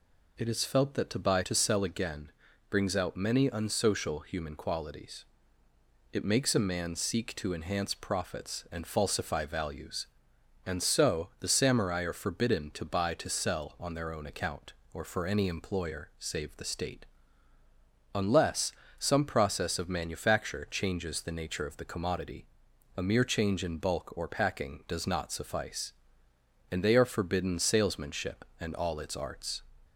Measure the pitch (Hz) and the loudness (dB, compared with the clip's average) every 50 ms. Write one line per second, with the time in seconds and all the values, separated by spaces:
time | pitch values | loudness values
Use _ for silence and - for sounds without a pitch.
0 | _ _ _ _ _ _ _ - 127 113 113 - - - - 135 143 139 - - | _ _ _ _ _ _ _ -4 -2 -2 0 -2 -2 2 4 4 4 4 2 -2
1 | 101 - - 95 95 98 95 92 92 - 113 - - - 110 101 98 87 87 - | -2 -2 -4 0 2 4 4 4 2 2 2 2 2 4 2 2 2 0 -2 -2
2 | 95 85 76 76 76 78 _ _ - - - _ _ _ - 101 98 95 90 98 | -4 -4 -4 -8 -12 -14 _ _ -20 -20 -20 _ _ _ 2 2 4 4 2 2
3 | 90 87 - 90 95 110 117 131 135 135 - 107 107 104 - - - 113 101 - | 0 0 -2 0 0 2 4 4 4 4 2 -2 -2 -2 0 4 4 4 4 4
4 | - 85 76 76 - - - 92 80 78 78 - - 101 85 82 76 76 - - | -2 -2 -4 -4 -6 -6 -6 -6 -6 -6 -10 -6 -2 -2 -2 -2 -4 -8 -10 -12
5 | - - - - - _ _ _ _ _ _ _ _ _ _ _ _ _ _ _ | -14 -14 -16 -16 -16 _ _ _ _ _ _ _ _ _ _ _ _ _ _ _
6 | _ _ - 95 - 95 104 131 139 - - 143 104 95 90 87 87 87 85 - | _ _ -4 -2 2 2 2 4 4 4 2 2 2 2 0 -2 -2 -4 -4 -4
7 | - - - 117 110 - - - - 95 87 82 80 87 101 101 101 - - - | -4 0 0 -2 -2 -2 -8 -4 -4 -2 -2 -2 -2 -2 -2 -2 -2 -2 -6 -8
8 | - - 104 90 92 - - - - - - - - - - 87 82 - - 113 | -4 -2 -2 -2 -2 -4 -10 -12 -10 -8 -10 -10 -10 -8 -8 -8 -8 0 2 2
9 | 101 90 - - - - 90 80 76 73 82 80 78 73 71 71 - - - - | 2 4 2 -2 -2 -2 -2 -2 -2 -2 -2 -4 -4 -4 -6 -10 -12 -10 -10 -10
10 | - _ _ _ _ _ _ _ _ _ _ - - 92 92 90 - - - - | -10 _ _ _ _ _ _ _ _ _ _ -12 -6 -4 -2 0 0 2 4 6
11 | 151 127 90 82 80 - - _ - 90 - - - 135 127 117 101 90 87 87 | 6 4 4 0 -4 -6 -10 _ 0 2 4 4 6 6 6 4 2 2 0 0
12 | 87 85 80 - - 101 85 - 120 120 110 82 73 76 - - - 78 - 90 | -2 -2 -4 -2 -4 -6 0 0 2 2 2 0 0 -6 -8 -8 -8 -2 0 0
13 | 87 85 85 - - 95 - - - 107 90 78 76 71 - - 87 87 82 82 | 0 0 -2 -4 -6 -4 -4 -2 0 0 -2 -2 -4 -8 -10 -10 -8 -8 -6 -6
14 | 82 80 82 78 76 - - - - 82 73 - - - - - _ _ - 87 | -6 -6 -6 -8 -10 -10 -6 -4 -4 -4 -4 -8 -14 -18 -20 -20 _ _ -10 -10
15 | - - - 92 85 92 104 104 98 92 85 80 - - 101 95 87 80 78 76 | -10 -4 -2 -2 0 2 2 2 2 2 0 -4 -6 -2 -2 -2 0 -2 -6 -8
16 | 76 - _ _ - - - 80 76 76 - - - - - - - - - - | -12 -14 _ _ -8 -4 -4 -4 -4 -6 -10 -8 -6 -6 -4 -4 -6 -6 -6 -12
17 | - - _ _ - _ _ _ _ _ - _ - _ _ - _ _ _ _ | -18 -20 _ _ -20 _ _ _ _ _ -20 _ -20 _ _ -20 _ _ _ _
18 | _ _ - 101 95 98 120 156 139 87 - - - - - - - - - - | _ _ -2 0 2 6 6 6 6 6 0 -2 -4 -4 -6 -12 -20 -20 -12 -4
19 | - - 143 139 147 139 - 120 104 98 - - 90 85 - - 87 87 92 85 | 0 4 4 4 2 4 4 4 4 4 4 0 -2 -2 -2 -2 -2 -2 -2 -2
20 | 82 82 80 - - 110 110 107 - - - 71 73 - - - - 95 90 87 | -2 -4 -6 0 4 6 6 6 4 -4 -8 -8 -10 -6 -4 -2 0 0 0 -2
21 | 85 80 73 - - 85 82 80 80 78 - - 76 71 - - 85 - - 87 | -4 -4 -6 -4 -4 -4 -6 -4 -6 -6 -4 -4 -4 -6 -6 -10 -12 -8 -6 -4
22 | 82 90 90 85 - - - - - _ _ _ _ _ _ _ _ _ - - | -2 -2 -2 -2 -4 -8 -10 -12 -14 _ _ _ _ _ _ _ _ _ -6 -2
23 | 92 95 107 120 127 - - - 107 101 98 90 95 85 82 78 - 95 87 80 | 2 4 4 4 4 4 2 2 4 2 2 0 -2 -4 -4 -2 0 0 0 0
24 | - - - 85 85 - - - 107 92 - - 76 67 69 73 - - 87 82 | -2 -8 -8 -6 -6 -6 -2 0 0 0 0 -4 -8 -8 -8 -14 -8 -6 -6 -4
25 | - 98 90 78 - - - - 78 - - 80 69 69 - - - - _ _ | -2 0 -2 -2 -2 -4 -8 -8 -6 -4 -4 -6 -6 -4 -8 -8 -8 -8 _ _
26 | _ - _ _ _ _ _ _ _ _ _ _ _ _ 92 92 90 107 117 123 | _ -20 _ _ _ _ _ _ _ _ _ _ _ _ -4 2 4 6 8 8
27 | 127 - - - 98 85 98 95 90 95 87 85 - - - 110 107 92 - - | 6 6 2 -2 0 2 0 0 2 0 0 0 2 4 4 4 4 4 0 -4
28 | 76 71 - - - - - - - - - - 87 82 82 - 87 85 80 76 | -8 -8 -6 -6 -6 -6 -8 -8 -18 -20 -10 -8 -8 -6 -4 -2 -2 -2 -2 -4
29 | 76 - - - 73 69 - - - - - - - - - - - - _ | -6 -8 -6 -6 -6 -6 -8 -8 -8 -8 -8 -8 -10 -16 -20 -20 -20 -20 _